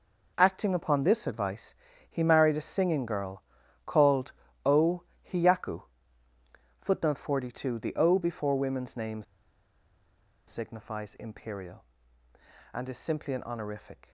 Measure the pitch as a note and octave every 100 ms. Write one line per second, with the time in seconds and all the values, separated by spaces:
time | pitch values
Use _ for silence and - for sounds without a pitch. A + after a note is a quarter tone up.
0 | _ _ _ - F#3 - G3+ F3+ - C#3+
1 | C#3 A3+ D3 A2+ G2 G#2+ - - _ -
2 | _ - E3 D#3+ D#3 D3+ D3 - F#3 D3+
3 | A#2 G#2 F#2+ G2 _ _ _ _ - D#3+
4 | C#3+ C3+ C3 _ _ _ C#3+ D3 E3 F3
5 | _ _ - F3+ F3 F#3 - E2+ - _
6 | _ _ _ _ _ _ _ _ - F#3
7 | D#3+ C#3+ - C#3 B2+ - C3+ A#2 A2+ -
8 | E3 F#3 F3 - C#3+ C#3 C3+ C3 B2 -
9 | A2 A2 G#2+ _ _ _ _ _ _ _
10 | _ _ _ _ - - A2 A2+ - G#2+
11 | G#2 - A2+ - - G2+ F2+ G#2 _ _
12 | _ _ _ _ - - - A2+ B2+ B2+
13 | - D#3 - B2+ - A#2 G#2 G#2 - -
14 | _